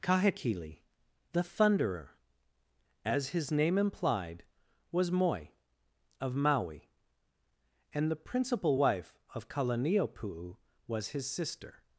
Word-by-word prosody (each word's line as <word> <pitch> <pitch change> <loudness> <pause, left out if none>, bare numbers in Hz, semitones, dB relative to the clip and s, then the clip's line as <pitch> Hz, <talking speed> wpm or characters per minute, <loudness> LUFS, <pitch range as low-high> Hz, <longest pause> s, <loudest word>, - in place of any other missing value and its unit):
Kahekili, 135 - +1 0.5
"the 175 +1 +3
thunderer," 140 - +2 0.9
as 140 -1 +1
his 165 -3 -2
name 155 +5 +4
implied, 125 - 0 0.5
was 175 0 +2
moi 180 - +1 0.7
of 130 -1 -3
Maui, 135 - +1 1.0
and 150 +1 +1
the 160 -1 -3
principal 245 - +1
wife 95 - +2 0.2
of - - -8
Kalaniopuu 120 - -1 0.3
was 110 -2 -2
his 135 -3 -4
sister. 145 - -5
145 Hz, 100 wpm, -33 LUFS, 110-180 Hz, 1.0 s, name